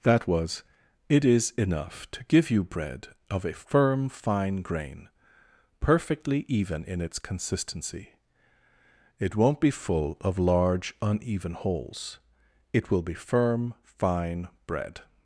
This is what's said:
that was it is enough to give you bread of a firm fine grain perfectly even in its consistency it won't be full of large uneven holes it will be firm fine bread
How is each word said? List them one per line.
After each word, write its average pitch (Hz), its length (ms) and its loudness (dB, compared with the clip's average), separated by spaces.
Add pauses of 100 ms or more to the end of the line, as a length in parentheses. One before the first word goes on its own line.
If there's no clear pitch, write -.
that 117 240 4
was 82 360 -2 (460)
it 143 140 6
is 120 340 4
enough 87 540 -4
to - 120 -14
give 156 260 4
you 107 140 4
bread 76 460 -8 (200)
of 98 160 -4
a 82 80 -4
firm 135 560 2
fine 98 520 -2
grain 78 480 -8 (720)
perfectly - 680 0
even 90 380 -2
in 87 160 -6
its 85 180 -6
consistency - 960 -8 (1040)
it 95 160 -2
won't 123 260 4
be 147 100 6
full 78 500 -2
of 95 180 0
large 90 600 2
uneven 104 520 -2
holes - 680 -6 (540)
it 113 160 0
will 92 140 2
be 82 100 -8
firm 120 680 0
fine 87 640 -2 (180)
bread - 360 -6 (240)